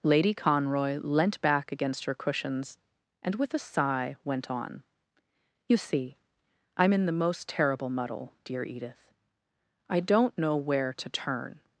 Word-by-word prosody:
Lady 155 +7 +6
Conroy 140 -4 +2
leant 155 +7 +2
back 145 -2 +3
against 135 -1 -3
her 135 - -2
cushions 135 -1 -4 0.4
and 180 +2 -2
with 280 +5 -2
a 310 - +1
sigh 135 - -1
went 135 -2 -4
on: 125 -2 -6 0.9
'You 240 - +6
see, 140 - -3 0.6
I'm 185 +1 +6
in 195 -1 +4
the 170 - +1
most 170 +1 -1
terrible 135 -4 +1
muddle, 120 -3 -5
dear 130 0 -5
Edith. 120 0 -11 0.8
I 175 - +2
don't 215 +7 +4
know 155 -2 +1
where 140 -2 0
to - - -8
turn.' - - -4
145 Hz, 145 wpm, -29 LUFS, 135-175 Hz, 0.9 s, Lady